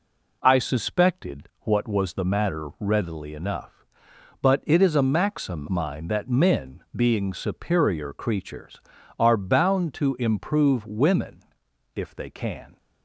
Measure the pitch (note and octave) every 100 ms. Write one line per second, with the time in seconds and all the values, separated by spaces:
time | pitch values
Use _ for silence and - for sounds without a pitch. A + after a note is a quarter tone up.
0 | _ _ _ _ C3 C3 - B2+ - -
1 | F3+ - F#2 C#2+ - _ - G#2 A2 G2+
2 | F#2+ - F2+ G2+ G#2 D#2 D2+ - G2+ G#2+
3 | E2+ D#2+ D2+ D2+ F#2 E2+ - _ _ _
4 | _ - - _ C3 C3+ - E3+ F#3 D3
5 | C3 D3+ G3+ - - E2 D2 F2+ D#2 D2
6 | E2 G#2+ A#2 B2 F#3 A#2+ C2 C3 _ G2+
7 | A#2+ A2 G2 F2+ A2 - - F3 B2+ E2
8 | C#2+ - - G2+ - A#1+ - - _ -
9 | - - A#2 A2+ F#2+ C3 F3+ G3 E3+ -
10 | C#3 - A#2 G#2+ - D3+ D3 B2+ G#2+ G#2+
11 | D3+ F3+ F2+ - _ _ _ _ _ -
12 | F2+ - C#2+ - A#2 D2 B1 - _ _